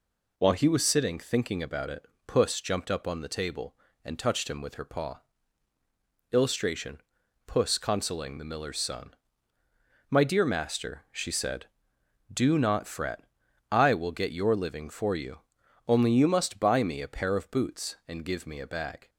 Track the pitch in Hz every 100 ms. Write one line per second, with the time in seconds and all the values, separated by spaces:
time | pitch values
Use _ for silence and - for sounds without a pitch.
0 | _ _ _ _ 95 95 151 160 - 151
1 | 117 82 - 120 117 92 78 73 69 73
2 | _ _ - 131 104 - - 92 - 95
3 | - 85 71 - 92 82 60 _ _ _
4 | - 80 123 - - 73 71 - 73 -
5 | 73 - _ _ _ _ _ _ _ _
6 | _ _ _ 123 131 - 95 82 - 73
7 | _ _ _ _ - - - - - 104
8 | - 85 71 69 78 78 76 - - 62
9 | - _ _ _ _ _ _ _ _ _
10 | _ 135 143 185 165 85 78 - 60 -
11 | _ - - - 67 65 - _ _ _
12 | _ _ _ 101 127 165 113 104 - -
13 | 69 55 _ _ _ _ _ 110 143 95
14 | 87 80 95 82 104 107 87 76 78 -
15 | 104 87 64 73 _ _ _ _ - 120
16 | 120 120 156 180 175 - 104 127 101 71
17 | 71 - 95 98 - 135 107 - - -
18 | - 82 80 90 - 73 67 82 78 -
19 | _